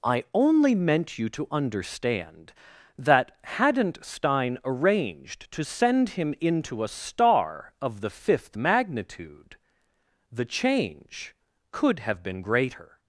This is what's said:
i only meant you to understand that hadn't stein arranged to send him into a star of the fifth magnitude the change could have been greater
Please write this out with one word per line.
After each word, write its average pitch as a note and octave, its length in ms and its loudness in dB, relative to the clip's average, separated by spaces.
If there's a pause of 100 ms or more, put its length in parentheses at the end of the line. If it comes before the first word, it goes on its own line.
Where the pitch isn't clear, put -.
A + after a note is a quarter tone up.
i A#2+ 200 0 (100)
only C#4+ 420 4
meant E3 440 0
you A2+ 100 0
to D3 220 -6
understand G2+ 1000 -4 (440)
that C3 340 4 (120)
hadn't A#3+ 600 0
stein C3 640 0
arranged C3 840 -2
to D#3+ 120 -6
send A#3+ 460 2
him D3+ 320 -4
into D#3+ 420 0
a G#2+ 40 -2
star A2 920 0
of A2+ 200 -4
the G#2+ 80 -4
fifth - 480 0
magnitude A2+ 1000 -4 (760)
the A#2+ 140 -4
change C#3+ 880 -4 (380)
could G#3+ 280 0
have G#2 220 -4
been F#2 200 -8
greater A#2+ 560 -2 (100)